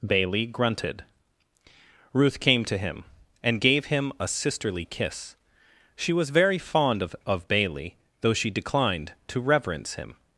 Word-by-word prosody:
Bailey 100 +2 +2
grunted. 115 -2 -2 1.1
Ruth 135 +1 +3
came 125 -5 +5
to 105 - -2
him 90 -6 -6 0.4
and 115 -3 +1
gave 135 +2 +6
him 140 -3 -1
a - - -3
sisterly 105 - -2
kiss. - - -6 0.6
She - - -2
was 170 -4 0
very 185 +5 +5
fond 140 - +1
of 90 - -8
of 95 -2 -2
Bailey, 95 -9 0 0.2
though 115 -1 +3
she 115 +1 0
declined 95 - -1
to 125 - -4
reverence 120 - 0
him. - - -12
115 Hz, 145 wpm, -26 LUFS, 95-140 Hz, 1.1 s, gave